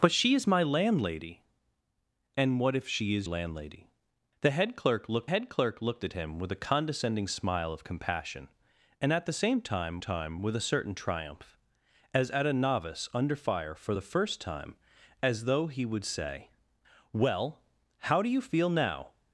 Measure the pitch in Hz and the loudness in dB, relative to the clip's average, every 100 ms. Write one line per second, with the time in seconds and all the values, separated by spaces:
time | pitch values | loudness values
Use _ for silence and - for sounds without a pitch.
0 | 175 - 247 269 - 180 160 147 214 190 | 6 6 4 4 4 4 4 4 4 4
1 | 95 80 82 85 _ _ _ _ _ _ | 2 -2 -8 -14 _ _ _ _ _ _
2 | _ _ _ - 135 127 131 131 - - | _ _ _ 0 2 4 2 2 -2 -2
3 | 104 104 92 85 85 78 76 - - _ | 0 0 0 -2 -2 -6 -10 -14 -20 _
4 | _ _ _ _ 147 143 220 - 135 110 | _ _ _ _ 2 2 -2 2 0 0
5 | - 113 127 196 254 - 120 - 113 117 | 0 -4 0 -4 -2 0 0 0 -4 -4
6 | 92 90 80 80 90 95 - 143 156 139 | -6 -4 -6 -6 -6 -6 0 0 0 -2
7 | 117 107 101 - 98 90 82 78 - 87 | -2 0 -2 -4 -2 -2 -2 -6 -8 -6
8 | - 82 - - 67 _ _ _ _ _ | -4 -4 -6 -12 -14 _ _ _ _ _
9 | 139 165 170 156 208 254 - 95 82 87 | 0 0 -2 -2 2 0 0 -2 -2 -4
10 | 95 87 80 82 104 110 - 147 - 95 | -4 -4 -2 -2 -2 -2 0 -2 -2 -6
11 | - 85 76 76 - _ _ _ _ _ | -4 -4 -6 -12 -20 _ _ _ _ _
12 | _ 135 131 139 147 131 131 123 82 78 | _ 0 0 0 0 2 2 0 -2 -8
13 | - 123 143 139 - 92 78 78 - 98 | -4 -2 0 0 0 -2 -4 -6 -4 -4
14 | - 170 208 - - 76 73 - _ _ | 0 -2 -2 -4 -6 -6 -8 -14 _ _
15 | - _ 131 110 117 139 165 135 120 110 | -20 _ 0 0 2 2 0 -2 -2 -2
16 | - - 73 69 - _ _ _ _ - | -4 -4 -6 -8 -14 _ _ _ _ -20
17 | _ 113 127 92 131 - _ _ _ _ | _ 2 2 2 -4 -6 _ _ _ _
18 | - 160 233 254 - 160 175 170 117 69 | 2 2 4 0 0 2 2 2 0 -2
19 | - _ _ | -10 _ _